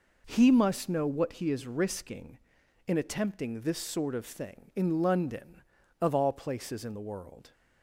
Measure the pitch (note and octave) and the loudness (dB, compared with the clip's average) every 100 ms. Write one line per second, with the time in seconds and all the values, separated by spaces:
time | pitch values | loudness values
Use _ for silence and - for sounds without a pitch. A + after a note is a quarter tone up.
0 | _ _ - - B3 B3+ G3 F#3 - E3+ | _ _ -4 6 8 8 6 2 -2 -2
1 | D3 C#3 E3+ - E3+ C3+ B2 B2 F#3 - | 0 0 -2 0 -2 -2 -4 -2 -2 -2
2 | - - E2+ - _ _ _ _ - E3 | -10 -14 -14 -20 _ _ _ _ -2 -2
3 | C#3+ F3 G#3 - B2 A2+ C3 E3+ - F3 | -2 -4 -4 -4 -6 -4 -4 -6 -6 -4
4 | D3 B2 - - A2+ - - - F3+ D#3+ | -2 -4 -8 -10 -12 -12 -10 -2 0 2
5 | F3 F#3 D#3+ A2+ - - _ _ _ _ | 2 2 0 -6 -14 -20 _ _ _ _
6 | E3+ C#3 C#3 C3+ - B2+ - A#2 A2+ G#2 | 0 2 0 -2 -6 -6 -6 -8 -8 -10
7 | G#2+ G2+ F2 - - _ _ _ | -8 -10 -12 -20 -20 _ _ _